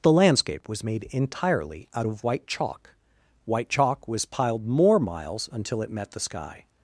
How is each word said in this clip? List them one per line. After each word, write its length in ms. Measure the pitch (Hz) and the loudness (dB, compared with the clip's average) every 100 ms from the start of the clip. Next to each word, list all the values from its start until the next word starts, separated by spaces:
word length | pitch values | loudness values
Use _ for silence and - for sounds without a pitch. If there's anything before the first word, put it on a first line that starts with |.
The 100 | 165 | 6
landscape 560 | 160 190 139 - 71 - | 6 6 4 0 -8 -8
was 160 | 107 | -8
made 200 | 113 110 - | -4 -6 -4
entirely 760 | 131 135 - 180 135 76 78 - | -2 -2 0 0 0 -2 -12 -10
out 140 | 117 113 | -4 -4
of 180 | 107 | -2
white 240 | 117 135 - | -4 -4 -6
chalk. 480 | - 151 - - _ _ _ _ _ | -6 -6 -6 -18 _ _ _ _ _
White 240 | - 113 120 | -4 -4 -2
chalk 400 | - 135 139 - | 2 2 0 -4
was 160 | 110 | -6
piled 420 | - - 120 113 110 | -4 -2 0 0 0
more 340 | 131 190 214 | 4 6 6
miles 500 | 104 85 76 107 - | 2 -4 -8 -8 -8
until 300 | 117 104 113 | -8 -4 -4
it 100 | 107 | -4
met 200 | 104 101 | -6 -10
the 100 | 107 | -8
sky. 440 | - 95 76 78 _ _ | -8 -8 -10 -14 _ _